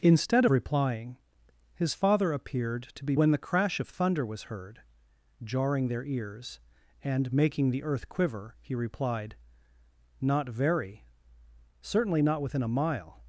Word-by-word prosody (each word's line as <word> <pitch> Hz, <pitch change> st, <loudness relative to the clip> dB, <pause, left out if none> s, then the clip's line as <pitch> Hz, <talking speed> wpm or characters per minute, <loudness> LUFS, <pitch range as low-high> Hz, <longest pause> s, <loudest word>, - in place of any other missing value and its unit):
Instead 175 Hz, +9 st, +7 dB
replying, 125 Hz, -3 st, 0 dB, 0.6 s
his 165 Hz, -3 st, 0 dB
father 195 Hz, -4 st, +3 dB
appeared 120 Hz, -3 st, -4 dB
to 140 Hz, -, -12 dB
be 140 Hz, 0 st, 0 dB
when 155 Hz, +2 st, +5 dB
the 150 Hz, -, +4 dB
crash 185 Hz, +3 st, +1 dB
of -, -, -4 dB
thunder 180 Hz, -6 st, 0 dB
was 110 Hz, -2 st, -8 dB
heard, 105 Hz, 0 st, -12 dB, 0.6 s
jarring 130 Hz, +3 st, 0 dB
their 120 Hz, 0 st, -4 dB
ears, 115 Hz, -, -7 dB, 0.4 s
and 135 Hz, -2 st, -1 dB
making 140 Hz, -1 st, +3 dB
the 130 Hz, +2 st, -2 dB
earth 145 Hz, -5 st, -3 dB
quiver, 115 Hz, -, -3 dB
he 130 Hz, -, -7 dB
replied, 115 Hz, -2 st, -4 dB, 0.8 s
"Not 140 Hz, +1 st, +1 dB
very. 125 Hz, -, -1 dB, 0.8 s
Certainly 200 Hz, -8 st, +1 dB
not 150 Hz, +1 st, +3 dB
within 140 Hz, -1 st, -2 dB
a 115 Hz, -, -3 dB
mile." 125 Hz, -, -2 dB
135 Hz, 140 wpm, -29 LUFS, 120-155 Hz, 0.8 s, Instead